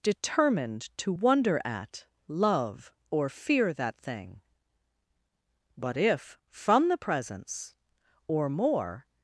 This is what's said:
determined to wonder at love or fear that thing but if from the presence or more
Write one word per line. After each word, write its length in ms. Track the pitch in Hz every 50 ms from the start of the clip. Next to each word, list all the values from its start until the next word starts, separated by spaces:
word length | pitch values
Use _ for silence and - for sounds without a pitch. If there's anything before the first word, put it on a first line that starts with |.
| -
determined 840 | 208 196 _ - - - - 302 294 240 160 127 113 110 110 - - _
to 160 | - - 202
wonder 480 | 180 170 208 247 269 277 247 220 170 - -
at 400 | 120 117 98 98 - - - - _ _ _ _
love 640 | - 147 170 208 214 196 147 123 107 98 - - - _ _ _ _
or 180 | 151 151 143
fear 460 | 135 - - - - 294 262 233 185 147
that 240 | - 131 117 -
thing 420 | _ - 139 120 107 90 92 92 98 _ _ _ _ _ _ _ _ _ _ _ _ _ _ _ _ _ _ _ _ _ _ _ _ _ _ _
but 220 | - 131 123 120
if 400 | 135 185 226 185 135 - - - _ _ _
from 380 | - - - - 208 254 320
the 100 | 349 359
presence 760 | - - - 165 139 117 - 104 95 - - - - - - _ _ _ _ _ _ _ _ _ _ _
or 220 | - 160 151 151 139
more 560 | 139 165 226 302 294 160 98 87 87 120 - _ _ _